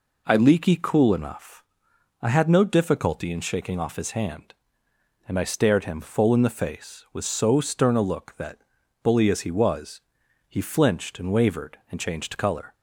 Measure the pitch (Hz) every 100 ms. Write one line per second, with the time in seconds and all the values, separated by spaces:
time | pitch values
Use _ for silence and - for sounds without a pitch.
0 | _ _ - 110 123 170 190 170 - 156
1 | 123 85 71 - - - _ _ _ _
2 | _ _ 123 147 160 175 208 170 165 143
3 | 90 78 85 85 - 92 - 90 80 -
4 | - 117 104 76 _ - _ _ _ _
5 | _ _ - 95 87 - 113 104 - 80
6 | - - 110 120 120 - 78 76 - -
7 | _ 95 - - 110 139 143 - 127 120
8 | 98 80 - - 73 - _ _ _ _
9 | 120 117 107 92 - 87 110 73 76 -
10 | _ _ _ _ _ - - - 139 85
11 | - - 90 107 117 82 71 - _ 85
12 | - 80 - - 104 80 - _